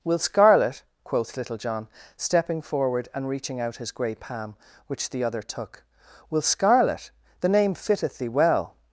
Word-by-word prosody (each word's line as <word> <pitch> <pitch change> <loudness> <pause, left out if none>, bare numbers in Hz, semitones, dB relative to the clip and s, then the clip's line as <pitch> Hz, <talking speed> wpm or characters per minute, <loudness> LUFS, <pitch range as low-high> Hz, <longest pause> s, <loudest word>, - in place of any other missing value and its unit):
"Will 170 0 +1
Scarlet," 205 +5 +6 0.2
quoth 115 +3 -3
Little 120 -2 -6
John, 110 -1 -5 0.3
stepping 170 -2 0
forward 130 -5 -2
and 135 -1 -5
reaching 135 -1 -5
out 120 -1 -4
his 120 -4 -7
grey 115 -3 -4
palm, 110 -2 -10 0.3
which - - -4
the 125 -1 -3
other 115 -2 -2
took, - - -10 0.5
"Will 155 0 0
Scarlet, 230 - +3 0.3
the 180 - +2
name 200 -1 +4
fitteth 210 +3 -2
thee 125 -2 -4
well. 145 +8 +2
135 Hz, 160 wpm, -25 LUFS, 115-170 Hz, 0.5 s, Scarlet